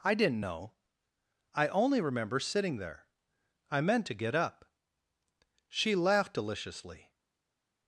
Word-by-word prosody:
I 200 +3 +4
didn't 195 - +3
know. 90 -5 -7 0.8
I 150 0 +4
only 245 +6 +3
remember 125 - -1
sitting 180 - -1
there. 95 -3 -11 0.6
I 140 -1 +2
meant 215 +6 +2
to - - -5
get 115 0 -3
up" - - 0 1.0
She 215 -2 +2
laughed 195 +2 +3
deliciously. 105 -1 -7
155 Hz, 120 wpm, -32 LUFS, -, 1.0 s, I